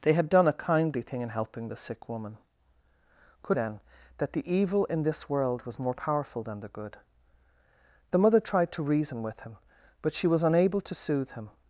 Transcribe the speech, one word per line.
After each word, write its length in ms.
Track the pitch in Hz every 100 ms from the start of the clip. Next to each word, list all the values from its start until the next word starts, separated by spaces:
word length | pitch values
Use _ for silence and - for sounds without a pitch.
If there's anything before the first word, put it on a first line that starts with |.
They 120 | 156
had 160 | 160 156
done 180 | 185 160
a 160 | -
kindly 380 | - 160 160 135
thing 200 | - 127
in 80 | 117
helping 380 | 110 110 - 117
the 80 |
sick 340 | 107 - 110 -
woman. 280 | 113 107 107 _ _ _ _ _ _ _ _ _ _
Could 140 | -
then, 280 | 160 110 107 _ - - -
that 140 | 147
the 140 | 156 -
evil 320 | 190 196 202 190
in 180 | 160
this 260 | 151 156 -
world 340 | 143 131 123
was 160 | 123 117
more 140 | 127
powerful 520 | 127 - 147 143 120
than 180 | 113 104
the 80 | 104
good? 280 | - 107 - _ _ _ _ _ _ _ _ _ _ _
The 60 | 180
mother 220 | 208 220
tried 320 | - 190 175
to 120 | -
reason 380 | 147 151 151 120
with 200 | 110 -
him, 160 | 117 107 _ _ _ _
but 120 | 156
she 140 | - 175
was 160 | 165
unable 380 | 165 165 185 196
to 120 | -
soothe 380 | 180 - 143 131
him. 180 | 120 107 _